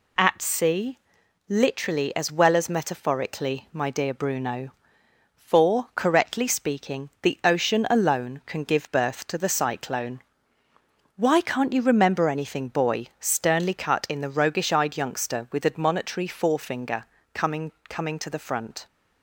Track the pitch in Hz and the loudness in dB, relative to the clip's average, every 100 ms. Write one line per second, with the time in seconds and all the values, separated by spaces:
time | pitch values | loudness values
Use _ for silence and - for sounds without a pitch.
0 | _ - 185 - - - 165 175 240 254 | _ 2 2 2 -6 0 0 0 -4 -10
1 | _ _ _ _ _ 202 262 - - 151 | _ _ _ _ _ 2 2 0 -4 -2
2 | 139 - 156 151 165 170 165 170 - 170 | -2 -2 -4 4 6 6 2 -4 -4 -4
3 | 160 131 131 - 139 131 - 156 139 135 | -2 -2 -4 -4 -4 -4 -10 -6 -4 -2
4 | 139 127 139 131 131 123 131 _ _ _ | -4 -2 -4 -2 -4 -6 -10 _ _ _
5 | _ _ _ _ _ 170 165 226 240 - | _ _ _ _ _ 6 6 2 -2 -2
6 | 180 165 - - 247 - 156 143 - 135 | 4 4 2 -2 -2 -2 -2 -6 -8 -10
7 | 139 _ - - 175 170 - 220 226 240 | -10 _ -2 2 2 2 2 0 2 4
8 | 180 131 123 139 - 160 147 156 - 135 | 4 2 -2 -12 -8 -8 0 0 2 0
9 | 123 - - 170 185 - 131 113 - 127 | 0 -4 -8 -4 -2 0 -2 -2 -6 -6
10 | 120 127 _ _ _ _ _ _ _ _ | -6 -10 _ _ _ _ _ _ _ _
11 | _ - 240 330 - 254 269 262 240 226 | _ 0 4 4 2 -2 0 2 4 6
12 | 185 180 160 139 139 143 131 143 123 117 | 4 4 0 0 -4 -6 -4 0 2 0
13 | 120 _ - - 165 160 180 185 - - | -6 _ -4 0 2 2 0 -4 -2 -2
14 | - 147 139 139 151 151 - 160 151 151 | -2 -6 -4 0 2 0 0 2 0 -2
15 | 135 - - 123 120 143 165 - 156 175 | -6 -4 -4 -4 -4 -2 -2 0 0 0
16 | - - 180 - 170 156 - 123 123 113 | -4 -6 -8 -2 0 0 -4 -10 -6 -8
17 | - _ _ - 156 156 160 _ - - | -8 _ _ -4 -2 -2 -8 _ -12 -6
18 | 160 156 - 151 - 127 113 - - _ | -6 -6 -8 -8 -6 -6 -6 -14 -18 _
19 | _ _ | _ _